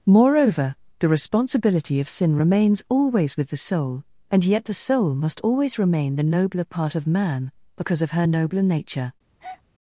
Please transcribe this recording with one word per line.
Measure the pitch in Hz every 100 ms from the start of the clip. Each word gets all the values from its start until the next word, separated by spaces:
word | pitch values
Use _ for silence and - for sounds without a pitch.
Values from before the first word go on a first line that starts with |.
| -
Moreover, | 202 254 302 269 156 135 143 - -
the | 165
responsibility | 156 - 214 254 254 208 175 - 139
of | 143
sin | - 170
remains | 147 160 196 214 208 -
always | 262 277 233 147 -
with | 139
the | 143
soul, | - 170 135 127 - - _
and | 196
yet | 180 214
the | -
soul | 202 - 262 175
must | 135 156 -
always | 220 262 285 -
remain | 185 160 139 139
the | 151
nobler | 170 190 180
part | 170 170 156 160
of | 147
man, | 180 196 131 131 - - -
because | - 165
of | 156
her | 165
nobler | 170 165 160 190
nature. | 190 160 - 135 127 - _ _ 740 740 _ _